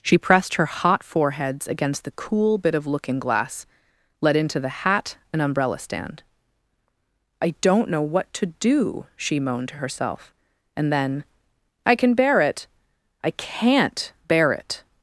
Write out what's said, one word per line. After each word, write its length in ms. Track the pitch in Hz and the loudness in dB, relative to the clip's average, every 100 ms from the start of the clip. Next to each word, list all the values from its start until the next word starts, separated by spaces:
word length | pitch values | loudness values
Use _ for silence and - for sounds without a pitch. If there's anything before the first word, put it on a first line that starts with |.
She 160 | - 175 | 4 2
pressed 380 | - 185 - | 6 4 6
her 100 | - | -2
hot 380 | 156 - 175 190 | -2 2 2 2
foreheads 640 | - 165 143 135 135 139 - | 0 0 0 0 -4 -4 -6
against 360 | - 143 143 | -4 -2 -4
the 80 | - | -8
cool 460 | - - 214 214 214 | -12 -4 0 2 2
bit 180 | 170 | 0
of 120 | 156 147 | -2 -2
looking 320 | 143 - 131 | -6 -4 -6
glass 460 | 127 107 117 - - _ _ _ _ _ | 0 -2 -2 -10 -16 _ _ _ _ _
let 140 | 156 | 0
into 240 | 151 156 147 | 2 0 -4
the 100 | 131 | -6
hat 480 | - 185 202 - - _ | -2 0 0 -4 -18 _
and 80 | 160 | -4
umbrella 380 | 143 135 131 92 | -2 0 -2 -4
stand. 440 | - 82 - 156 _ _ _ _ _ _ _ _ _ _ _ _ | -8 -8 -10 -14 _ _ _ _ _ _ _ _ _ _ _ _
"I 100 | 175 - | -4 0
don't 280 | 190 202 - | 2 2 0
know 120 | 160 | -2
what 300 | 151 175 - | -2 -2 -4
to 120 | - | -6
do!" 640 | 185 160 226 285 220 - - | -8 -2 0 2 0 -4 -14
she 240 | _ - 147 | _ -4 -2
moaned 300 | 135 123 127 | -2 -4 -6
to 60 | |
herself, 600 | 143 135 - 123 78 - _ _ _ _ | -8 -8 -4 -6 -6 -14 _ _ _ _
and 160 | - 151 | -4 0
then, 340 | 143 135 139 - _ _ _ _ _ 202 | 0 0 -4 -10 _ _ _ _ _ 2
"I 80 | |
can 200 | 240 247 | 4 4
bear 260 | 233 262 247 | 4 4 4
it! 260 | 147 - - _ _ _ _ _ | 2 -2 -14 _ _ _ _ _
I 80 | 156 | -6
can't 840 | - - - 233 277 147 - - _ - | -6 -12 0 2 4 2 -2 -12 _ 0
bear 260 | 165 151 | 2 4
it!" 300 | 110 - - _ _ | 0 -6 -14 _ _